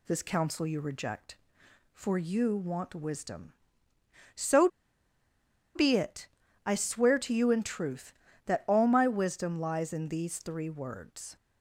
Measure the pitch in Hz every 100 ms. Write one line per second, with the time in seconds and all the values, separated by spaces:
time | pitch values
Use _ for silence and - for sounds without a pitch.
0 | - 170 - 180 160 - 160 151 147 135
1 | 127 104 - - _ _ - _ _ _
2 | 214 185 165 208 240 208 175 175 185 170
3 | 156 147 - 87 - _ _ _ _ _
4 | _ - - - - 277 359 _ _ _
5 | _ _ _ _ _ _ _ - 190 233
6 | - - - _ _ _ - 202 - 226
7 | 240 277 254 226 240 226 208 - 156 131
8 | - _ _ _ - 180 - 208 233 247
9 | 254 202 190 - 180 165 160 160 160 160
10 | 160 160 165 - - 160 160 151 131 104
11 | - - - - _ _